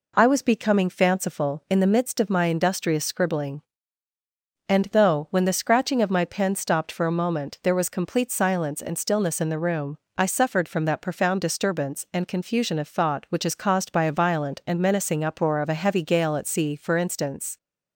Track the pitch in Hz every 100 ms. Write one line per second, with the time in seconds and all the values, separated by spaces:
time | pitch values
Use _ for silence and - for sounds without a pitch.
0 | _ - 240 277 - 226 214 202 185 -
1 | 180 185 180 - 143 147 _ 190 190 214
2 | 254 - 208 185 170 165 180 190 170 156
3 | - - 175 156 143 143 _ _ _ _
4 | _ _ _ _ _ _ - 196 196 214
5 | 202 147 156 185 185 180 - 233 269 254
6 | 202 180 175 - 190 196 - 165 - -
7 | 165 170 175 160 143 - 185 180 175 -
8 | 175 247 247 - 190 185 151 147 - 170
9 | - 208 185 - 160 156 170 165 143 151
10 | _ - 190 - 254 190 165 170 156 151
11 | - - 180 190 170 - 196 165 139 147
12 | - 180 180 185 - 233 240 156 147 -
13 | 160 147 - 165 170 - 208 190 - 180
14 | 160 151 175 165 143 139 - 175 185 202
15 | - 151 156 - 160 151 151 160 196 196
16 | 156 170 160 147 - - 151 147 - 170
17 | 175 - 143 139 - - _ _ _